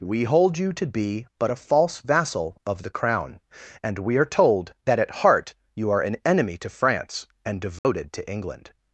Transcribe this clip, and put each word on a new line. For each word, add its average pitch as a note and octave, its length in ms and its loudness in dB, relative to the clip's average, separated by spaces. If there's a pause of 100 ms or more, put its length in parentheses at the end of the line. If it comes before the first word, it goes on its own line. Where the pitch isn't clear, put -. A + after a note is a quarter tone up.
"We G#2+ 200 -2
hold D#3+ 340 4
you F#3+ 160 -2
to F3 140 -4
be G#2+ 400 -4 (100)
but A2+ 140 0
a A#2+ 140 -6
false D#3 360 2
vassal C3+ 640 0
of F#2 200 -6
the G2 60 -10
crown, G2+ 520 -4 (420)
and G#2 140 -4
we A2 200 0
are D3+ 120 2
told G#2+ 460 2 (100)
that A#2 140 2
at - 260 -2
heart C3+ 300 4 (220)
you A2 160 -2
are G2+ 80 2
an G2+ 240 -2
enemy C#3 340 0
to - 120 -10
France - 580 -4 (160)
and G2+ 160 -4
devoted F2 540 -4
to - 140 -10
England." F#2+ 440 -10 (200)